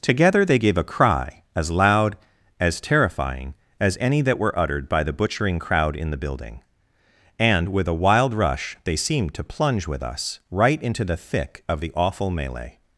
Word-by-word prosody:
Together 180 - +5
they 145 -9 +5
gave 110 -3 +2
a - - +2
cry - - +1
as 80 0 -2
loud, 100 +4 +4 0.4
as 85 -1 0
terrifying 75 - 0 0.3
as 95 -2 +1
any 135 +4 +2
that 130 -3 +1
were - - -1
uttered 70 -1 -2
by - - +1
the - - -4
butchering 105 -4 -2
crowd 75 -2 0
in 80 +2 -6
the 75 - -5
building, 70 0 -9 0.8
and 105 -6 +3
with 95 -2 -2
a 80 -1 -1
wild 110 +7 +4
rush 110 -2 -2
they 80 - -2
seemed 115 - -1
to - - -7
plunge 125 - -2
with 70 -4 -6
us 65 +3 -5
right 120 +11 +3
into 115 -1 -3
the 85 -3 -3
thick 80 -2 -6
of 80 -3 -2
the 80 - -7
awful 95 +2 -1
melee. 65 -7 -8
95 Hz, 185 wpm, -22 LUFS, 80-115 Hz, 0.8 s, Together